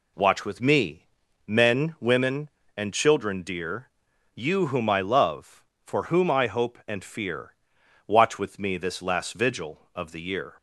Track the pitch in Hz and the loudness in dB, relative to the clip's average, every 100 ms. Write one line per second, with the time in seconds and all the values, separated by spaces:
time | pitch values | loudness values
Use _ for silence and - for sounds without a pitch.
0 | _ - 95 92 104 95 127 151 90 - | _ 2 2 2 -4 -2 2 2 2 -8
1 | _ _ _ _ - 110 120 123 160 160 | _ _ _ _ -2 4 4 4 0 -2
2 | 113 123 131 139 151 _ _ - 104 - | 0 2 2 -4 -10 _ _ -8 -6 0
3 | 147 151 104 95 85 87 82 104 - _ | 4 4 0 -6 -6 -8 -6 -8 -12 _
4 | _ _ _ - 127 196 160 131 110 98 | _ _ _ -8 -4 -2 0 0 2 2
5 | 95 131 92 69 - - _ _ - 107 | 2 2 2 -2 -16 -20 _ _ -6 -6
6 | 90 170 180 135 120 113 120 _ - 101 | 0 0 2 2 0 -2 -4 _ -10 -10
7 | - - 98 73 57 _ _ _ _ _ | -10 -8 -8 -8 -12 _ _ _ _ _
8 | - 107 113 - 98 - 98 92 90 - | 2 6 6 2 -8 -6 -6 -4 -4 -6
9 | 92 87 - - 123 117 76 76 _ 90 | -4 -4 -4 -2 -2 -2 -12 -14 _ -12
10 | 80 82 87 92 67 - | -10 -10 -6 -6 -8 -16